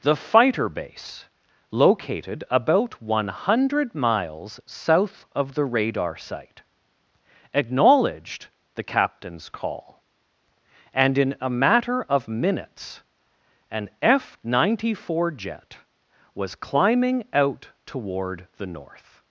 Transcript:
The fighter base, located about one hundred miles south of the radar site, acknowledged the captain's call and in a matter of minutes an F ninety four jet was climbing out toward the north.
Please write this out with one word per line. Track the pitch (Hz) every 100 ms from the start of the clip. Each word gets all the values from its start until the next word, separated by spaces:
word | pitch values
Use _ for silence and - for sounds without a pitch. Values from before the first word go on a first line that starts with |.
The | 139
fighter | 151 - 220 262 165 110
base, | 80 71 - - - - _ _ _ _
located | 113 151 214 - 92 92 139 -
about | 127 117 180 240 -
one | 110 107 101
hundred | - - 233 269 294 262
miles | 151 123 107 85 78 101 -
south | - - - 165 202 - _
of | 139 139
the | 135
radar | 139 117 110 110 87 82
site, | - 76 67 - _ _ _ _ _ _ _ _ _
acknowledged | 143 117 127 202 285 139 80 82 - - _ _
the | -
captain's | - 113 95 _ 92 85 -
call | - 85 69 - _ _ _ _ _ _ _ _ _ _
and | 127 135 135
in | 135 -
a | 127
matter | 123 139 233 233 247
of | - 139 120
minutes | 113 170 156 82 - - - _ _ _ _ _ _ _
an | 110 104 _
F | 180 269 - -
ninety | 113 123 170 226 226
four | 214 - 165 170
jet | 139 95 76 _ - _ _ _ _ _
was | - 95
climbing | - - 143 196 247 247 254 -
out | 143 143 127 - _
toward | - 135 104 95 95 90 90 _
the | 95
north. | 80 69 - _ _ _